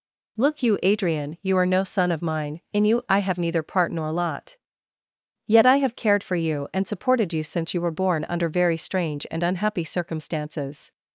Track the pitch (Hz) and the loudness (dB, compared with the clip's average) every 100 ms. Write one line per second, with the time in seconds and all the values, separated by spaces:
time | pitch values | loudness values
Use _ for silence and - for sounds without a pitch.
0 | _ _ _ - 277 302 233 208 190 208 | _ _ _ 0 0 2 0 2 2 2
1 | 180 156 143 165 190 185 180 185 190 - | 0 0 -4 -6 0 2 2 2 0 0
2 | 180 160 165 156 147 156 _ 208 208 240 | 0 0 -2 -2 -4 -8 _ 0 2 2
3 | - 196 196 175 170 165 156 190 175 165 | 0 -2 0 -2 0 -2 -2 -2 0 -2
4 | 156 165 175 143 - - _ _ _ _ | -2 -2 -2 -6 -12 -20 _ _ _ _
5 | _ _ _ _ - 220 247 277 269 - | _ _ _ _ 4 6 6 4 2 0
6 | 220 202 - 175 160 151 139 190 196 185 | 0 0 0 -2 0 -2 -2 -4 -4 -4
7 | - 254 180 156 156 175 165 175 170 160 | 0 0 0 -2 -2 -2 -2 -2 -2 0
8 | 190 160 147 170 170 175 175 165 - 190 | 0 0 -2 -2 0 2 2 0 -2 -2
9 | 165 147 - 165 170 180 208 180 165 180 | -2 -4 -6 -2 -2 0 -2 -2 -2 -4
10 | 170 160 - 156 151 - 139 147 - _ | -4 -6 -4 -4 -4 -6 -6 -6 -10 _
11 | _ | _